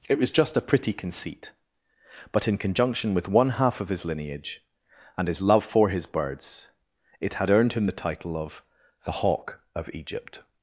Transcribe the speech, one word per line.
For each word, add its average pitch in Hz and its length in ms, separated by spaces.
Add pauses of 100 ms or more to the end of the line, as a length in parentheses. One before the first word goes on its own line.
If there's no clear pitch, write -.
It 139 80
was 120 140
just - 260
a 131 60
pretty - 300
conceit, - 600 (800)
but - 160
in 104 80
conjunction 110 560
with 92 160
one 120 220
half 123 300
of 98 100
his 92 140
lineage 76 600 (540)
and 90 100
his 87 140
love 104 220
for 107 260
his 92 160
birds, - 640 (520)
it 95 140
had 95 160
earned 110 240
him 107 120
the 95 160
title 82 360
of 78 260 (420)
"The 92 140
Hawk - 420 (140)
of 82 180
Egypt." - 500 (200)